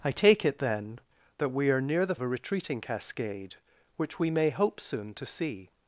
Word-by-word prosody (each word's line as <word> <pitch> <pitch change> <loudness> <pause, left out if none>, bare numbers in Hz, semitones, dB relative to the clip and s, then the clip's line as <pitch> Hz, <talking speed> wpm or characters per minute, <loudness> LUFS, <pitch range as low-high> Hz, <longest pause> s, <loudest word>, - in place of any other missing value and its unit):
I 140 - +1
take 205 +3 +7
it, 145 - +1
then, 110 -3 -3 0.4
that 145 -4 -1
we 140 +1 +2
are 130 -1 +4
near 160 +7 +2
the 185 -1 -1
a 125 - -2
retreating 145 - -3
cascade, 105 -4 -5 0.4
which 160 +2 -4
we 165 -2 +1
may 160 -1 +3
hope 205 +6 0
soon 105 0 -4
to - - -8
see. 105 - -4
140 Hz, 195 wpm, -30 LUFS, 110-160 Hz, 0.4 s, take